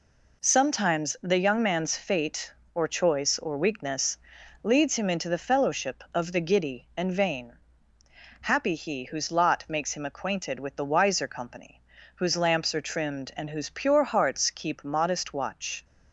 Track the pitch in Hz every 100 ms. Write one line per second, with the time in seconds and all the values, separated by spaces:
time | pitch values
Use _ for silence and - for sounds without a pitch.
0 | _ _ _ _ - 262 285 254 196 156
1 | 151 - 180 180 190 220 220 165 160 -
2 | - 190 151 - - - _ 170 160 -
3 | 175 143 143 - 160 143 180 220 139 135
4 | - - - - - - 196 262 311 -
5 | 202 170 170 170 - 269 262 - 135 123
6 | - 175 170 180 160 202 151 123 _ -
7 | 185 180 196 131 120 - _ _ _ _
8 | _ - - - - 269 220 156 - 139
9 | 123 156 147 165 175 156 - 156 139 156
10 | 143 - 185 196 - 127 139 - 143 156
11 | 202 185 135 - 123 - - - _ -
12 | - - 180 175 170 165 - 160 - 165
13 | 151 143 131 - 151 156 147 - 277 294
14 | 277 214 147 - - - 165 147 143 151
15 | 170 180 - 143 120 - - - _ _
16 | _